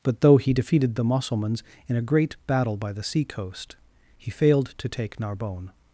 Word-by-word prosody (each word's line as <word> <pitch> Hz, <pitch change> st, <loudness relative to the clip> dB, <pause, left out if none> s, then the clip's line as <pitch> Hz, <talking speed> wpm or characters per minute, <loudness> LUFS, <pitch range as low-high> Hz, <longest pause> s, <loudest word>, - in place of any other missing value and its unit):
But 130 Hz, -4 st, -1 dB
though 145 Hz, -2 st, +10 dB
he 135 Hz, +1 st, +1 dB
defeated 130 Hz, -1 st, +1 dB
the 125 Hz, -, -1 dB
Mussulmans 115 Hz, -3 st, -1 dB, 0.2 s
in 125 Hz, -, -2 dB
a 120 Hz, -, 0 dB
great 155 Hz, +6 st, +1 dB
battle 125 Hz, -6 st, 0 dB
by 105 Hz, 0 st, -7 dB
the 105 Hz, +1 st, -9 dB
sea 150 Hz, +8 st, -1 dB
coast, 95 Hz, -7 st, -11 dB, 0.4 s
he -, -, -11 dB
failed 145 Hz, -4 st, +3 dB
to 130 Hz, -, -6 dB
take 115 Hz, -3 st, -8 dB
Narbonne. 100 Hz, -3 st, -7 dB
120 Hz, 190 wpm, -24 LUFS, 105-135 Hz, 0.4 s, though